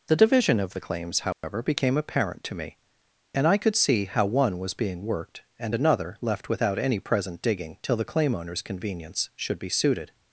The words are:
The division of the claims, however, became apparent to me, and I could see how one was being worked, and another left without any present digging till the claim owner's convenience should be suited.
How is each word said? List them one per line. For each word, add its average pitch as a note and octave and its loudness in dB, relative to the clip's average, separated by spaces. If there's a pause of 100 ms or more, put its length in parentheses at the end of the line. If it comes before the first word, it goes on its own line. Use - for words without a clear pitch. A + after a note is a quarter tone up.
The D#3 6
division E3 6
of F#2+ 0
the F#2 -6
claims, E2+ -4
however, G2 -4
became C3+ 0
apparent C3 -2
to - -8
me, E2 -8 (560)
and C3+ 2
I F#3+ 4
could G#3 2
see G#2+ 2
how G#2 2
one G#2+ 2
was F#2 -4
being F#2+ -4
worked, F#2 -4 (140)
and A2+ -4
another A#2 2
left A2 -2
without G#2 0
any A#2+ 0
present F#2+ -2
digging F2+ -2
till A#2+ 0
the A2 -2
claim D3 0
owner's E2+ -6
convenience F2 -6
should - -6
be F#2 -8
suited. G2 0 (200)